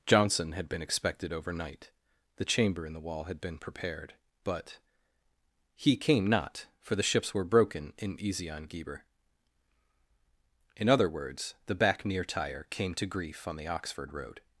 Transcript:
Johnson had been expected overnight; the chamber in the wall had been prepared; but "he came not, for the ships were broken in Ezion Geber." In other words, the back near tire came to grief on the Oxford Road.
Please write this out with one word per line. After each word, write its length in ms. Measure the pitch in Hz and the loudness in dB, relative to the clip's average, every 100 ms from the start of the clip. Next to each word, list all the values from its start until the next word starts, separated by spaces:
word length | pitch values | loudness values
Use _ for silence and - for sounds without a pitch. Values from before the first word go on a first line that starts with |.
Johnson 460 | - 110 101 - 80 | 8 8 8 2 -2
had 140 | 82 82 | -4 -4
been 140 | 82 | -6
expected 500 | 80 - 92 - 85 | -4 -2 -2 -2 -4
overnight; 600 | 82 85 85 80 78 - _ _ _ _ - | -4 -4 -4 -6 -10 -20 _ _ _ _ -6
the 80 | |
chamber 400 | - - 110 87 | 0 4 4 2
in 80 | 80 | -6
the 60 | 80 | -8
wall 260 | 80 80 | -6 -6
had 140 | 80 78 | -6 -6
been 180 | 90 78 | -8 -8
prepared; 580 | - - 90 78 78 - _ _ | -10 -6 -6 -6 -12 -18 _ _
but 360 | - 85 - - _ _ _ _ _ _ _ _ _ | -4 -4 -8 -20 _ _ _ _ _ _ _ _ _
"he 200 | - 151 | 0 2
came 320 | 127 - 135 98 | 2 4 4 6
not, 400 | 110 71 - - _ | 2 2 -10 -14 _
for 160 | - | -4
the 80 | 101 | 0
ships 300 | - 117 - | 2 2 2
were 100 | 101 | -2
broken 500 | 87 117 104 80 73 - | 6 6 6 0 -10 -8
in 200 | 104 82 | -8 -4
Ezion 500 | 101 90 85 76 78 | -4 -4 -6 -8 -8
Geber." 380 | 87 73 71 _ _ _ _ _ _ _ _ _ _ _ _ _ _ _ _ _ | -10 -8 -10 _ _ _ _ _ _ _ _ _ _ _ _ _ _ _ _ _
In 140 | - 107 | -2 4
other 200 | 131 92 | 6 4
words, 460 | 78 67 69 - - - | 2 -8 -8 -10 -10 -6
the 80 | |
back 300 | 98 104 - | 4 4 4
near 200 | 101 95 | 0 -2
tire 420 | 90 92 73 67 - | -2 -2 -4 -6 -10
came 260 | - 95 | -4 -2
to 100 | 85 | -2
grief 420 | 98 98 80 - 87 | -2 -2 -6 -8 -8
on 80 | |
the 120 | 78 78 | -6 -4
Oxford 460 | 82 - - 69 | -4 -6 -8 -8
Road. 280 | 71 60 - _ _ | -8 -10 -14 _ _